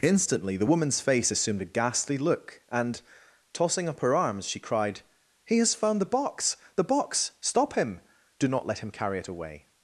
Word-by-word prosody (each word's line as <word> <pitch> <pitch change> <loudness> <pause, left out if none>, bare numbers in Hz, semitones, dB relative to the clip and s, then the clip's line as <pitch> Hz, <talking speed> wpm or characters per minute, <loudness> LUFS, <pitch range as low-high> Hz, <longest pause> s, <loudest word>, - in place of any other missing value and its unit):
Instantly 150 - +3
the 105 - +1
woman's 155 0 +3
face 120 -4 +3
assumed 105 -3 +1
a - - -5
ghastly 120 +5 0
look, 155 +5 -2
and, 120 -1 -2 0.5
tossing 170 0 +1
up 150 - -8
her 125 - +3
arms, 100 -4 0
she - - -3
cried: 105 -3 -2 0.4
"'He 225 - +2
has 230 0 +5
found 215 -1 +1
the 195 - +1
box! 255 +6 0 0.2
the - - +3
box! 270 +2 +1
Stop - - +2
him! - - -2 0.4
Do 140 - +2
not 130 -1 -1
let 110 -2 -3
him 110 - -10
carry 100 -2 -4
it 90 - -10
away! 80 -5 -11
120 Hz, 190 wpm, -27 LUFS, 105-170 Hz, 0.5 s, has